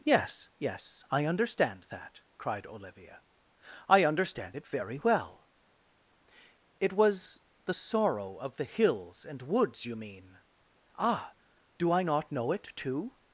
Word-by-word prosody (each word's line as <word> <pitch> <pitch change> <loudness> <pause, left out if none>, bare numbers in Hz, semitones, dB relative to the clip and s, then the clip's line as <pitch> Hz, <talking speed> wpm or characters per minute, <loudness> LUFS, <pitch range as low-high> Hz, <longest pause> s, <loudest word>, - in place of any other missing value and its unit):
"Yes, 300 - +3
yes, - - -2
I 140 +2 +1
understand 225 +9 +1
that," - - -14 0.2
cried - - -5
Olivia. - - -17 0.7
"I 195 -3 +8
understand 155 -3 0
it 145 - -10
very 130 +5 -5
well. 230 +8 0 1.3
It 195 0 +1
was 205 -2 +4 0.3
the 185 - -1
sorrow 185 - +2
of 135 -2 -9
the 150 - -3
hills 95 - 0
and 140 -4 -12
woods 175 - +1
you 120 -1 -7
mean; 95 -4 -15 0.6
ah! - - 0 0.4
do 170 0 +1
I 180 +2 +4
not 150 -2 -1
know 120 -5 -2
it, 205 - -4
too? 145 - -3
155 Hz, 135 wpm, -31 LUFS, 130-195 Hz, 1.3 s, I